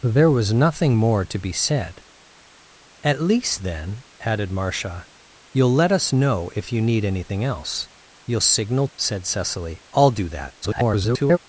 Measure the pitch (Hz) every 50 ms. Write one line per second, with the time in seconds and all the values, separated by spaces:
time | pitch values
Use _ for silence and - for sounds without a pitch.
0 | - 120 110 135 160 165 139 123 107 98 110 117 143 165 147 - 170 143 120 110
1 | 110 117 113 101 92 - - 98 95 92 87 - - - 151 131 92 90 - -
2 | - - - - - - - - - - - - - - - - - - - -
3 | - 147 143 135 160 180 220 247 - - - - 95 92 82 78 80 90 104 120
4 | - - - - - 113 110 104 104 95 95 95 95 92 - - - 92 85 90
5 | - - - - - - - - - - - 131 131 123 123 143 170 180 196 180
6 | - - 135 131 139 139 117 90 85 - - 107 - - 120 113 110 117 117 113
7 | 104 98 95 92 87 - 98 98 113 139 - 78 - - - - - - - -
8 | - - - - - - 120 110 - - - - 110 104 123 135 139 135 _ -
9 | - - 107 95 87 - - 101 90 - - 95 85 82 82 - - - - 135
10 | 143 139 117 101 95 82 78 69 67 71 - - - 101 - - 120 117 104 104
11 | 95 110 123 - 143 139 175 180 -